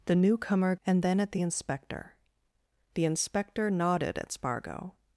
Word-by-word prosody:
The 175 - +3
newcomer 190 -1 +3
and 185 -1 +3
then 185 +1 +3
at 205 0 0
the 190 - -1
inspector. 150 -5 -5 0.8
The 170 - +1
inspector 200 +7 0
nodded 175 -1 +1
at - - -8
Spargo. 190 0 -6
185 Hz, 140 wpm, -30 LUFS, 175-200 Hz, 0.8 s, The